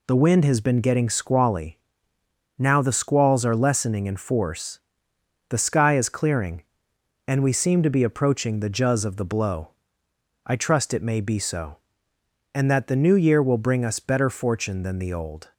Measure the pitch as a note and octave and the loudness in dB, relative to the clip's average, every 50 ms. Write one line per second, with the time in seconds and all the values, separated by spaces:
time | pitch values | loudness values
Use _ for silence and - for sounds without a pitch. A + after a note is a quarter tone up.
0 | _ - B2+ B2+ C#3+ E3+ F3+ F#3 D3+ C#3 C3 A2+ G#2+ C3 B2 B2 A2+ B2+ B2 B2 | _ 0 2 4 4 6 6 4 4 4 2 0 0 0 0 2 2 2 0 2
1 | A#2+ A2+ - - - - C3 B2+ B2+ A#2+ G2+ E2+ D#2 D#2+ - _ _ _ _ _ | 0 0 -4 -6 -2 0 2 2 2 2 0 -2 -6 -10 -14 _ _ _ _ _
2 | _ _ _ _ _ _ _ _ _ _ _ - B2+ C#3 C#3 D3 C3 C3+ A#2 - | _ _ _ _ _ _ _ _ _ _ _ -2 0 2 2 2 2 0 -2 -2
3 | - - C#3+ C#3+ C#3+ C#3 C3+ B2 A#2 A#2+ A#2 A2+ C3 C#3+ C#3 - - A#2 G#2+ G2+ | -2 0 2 4 4 4 4 2 2 0 0 2 2 2 0 0 -2 -2 -2 -2
4 | G2+ G2 F#2+ G2 - - C3 A#2 G2 D#2+ D#2+ - - - - _ _ _ _ _ | -2 -4 -6 -8 -6 -4 -2 -2 -2 -2 -6 -8 -12 -14 -14 _ _ _ _ _
5 | _ _ _ _ _ _ _ _ _ _ B2+ A#2 - - - D#3+ D3 D3 D3 C3+ | _ _ _ _ _ _ _ _ _ _ -4 -4 -4 0 2 4 4 4 4 2
6 | A#2 - - - - D#3 D3 B2 G2 F2 E2+ E2+ _ _ _ _ _ _ _ _ | 0 -2 -4 -2 -2 0 0 0 -2 -4 -6 -10 _ _ _ _ _ _ _ _
7 | _ _ _ _ _ - C3+ C#3 C3+ C3+ B2 - - F3+ F3+ F3+ D#3+ D3+ C3 C3 | _ _ _ _ _ -4 -2 0 2 0 0 0 0 2 2 2 2 2 2 2
8 | B2 A2 - - C#3+ C#3+ C3+ - - A#2+ G#2+ G#2+ G#2 G#2 G2 A#2+ B2+ B2 B2 A2 | 0 0 0 0 0 0 0 0 -2 -4 -4 -4 -4 -4 -2 0 0 0 0 0
9 | G#2+ G#2+ F#2+ G#2 G2+ F2 G#2 G#2+ A2 G#2 F2+ D#2+ D#2+ - _ _ _ _ _ _ | -2 -4 -4 -6 -6 -4 -2 -2 -2 -2 -2 -6 -8 -12 _ _ _ _ _ _
10 | _ _ _ _ _ _ _ _ _ - B2+ A#2 - - D#3+ C#3+ - - C3 - | _ _ _ _ _ _ _ _ _ -6 -4 -4 0 0 0 0 0 -2 -4 -4
11 | - A#2 A2+ A2 G2+ G#2 A2 G2+ - - - F2 D#2+ D2+ D2+ _ _ _ _ _ | -2 -2 -4 -2 -2 -2 -4 -2 -4 -6 -6 -8 -8 -10 -14 _ _ _ _ _
12 | _ _ _ _ _ _ _ _ _ _ - C#3 C3+ C3+ C#3 C3+ - - C3 C3 | _ _ _ _ _ _ _ _ _ _ -4 0 2 2 2 0 0 0 0 2
13 | D3 E3+ G3 G3 E3 D#3 D3+ D3+ C#3 C3 B2 A2+ A2 B2 B2+ B2+ A#2+ A2+ - - | 4 4 4 4 4 4 4 4 4 2 0 0 2 0 0 0 0 -2 -4 -6
14 | _ - C3 C3 C3+ C3 - - - A#2+ A2+ G#2+ - G#2+ G2 F#2+ F#2 F#2+ F#2 F#2 | _ -2 0 0 0 0 -2 -2 -2 -2 -2 -2 -4 -6 -6 -6 -6 -6 -6 -6
15 | F#2 F2+ F2+ E2+ D#2+ D#2 D2+ D#2 - - _ | -4 -4 -6 -6 -6 -8 -12 -14 -18 -20 _